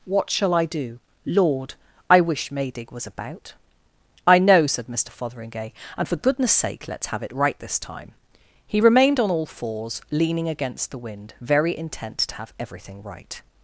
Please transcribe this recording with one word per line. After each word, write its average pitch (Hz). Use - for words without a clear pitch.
"What 190
shall 180
I 165
do? 131
Lord! 156
I 180
wish 165
Maydig 131
was 123
about. 110
"I 180
know," 185
said 131
Mister -
Fotheringay. 113
"And 180
for -
goodness' 262
sake -
let's -
have 107
it 117
right 139
this -
time." -
He 214
remained 254
on 208
all 160
fours, 113
leaning 165
against 131
the 127
wind, 104
very 147
intent 123
to -
have -
everything 98
right. -